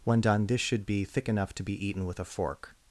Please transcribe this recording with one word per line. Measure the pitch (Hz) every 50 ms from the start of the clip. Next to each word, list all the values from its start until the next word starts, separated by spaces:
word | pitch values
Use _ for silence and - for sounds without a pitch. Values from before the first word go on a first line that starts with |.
| -
When | 117 117 113
done | 110 110 104 104 107
this | 101 123 120
should | - - 123 107 98
be | - 104 101 98
thick | - - 139 - -
enough | 110 104 98 - -
to | - 95
be | 95 98 - 101
eaten | 101 98 95 92
with | 90 87 -
a | 90
fork. | - - - 90 69 69 - - - - _ _ _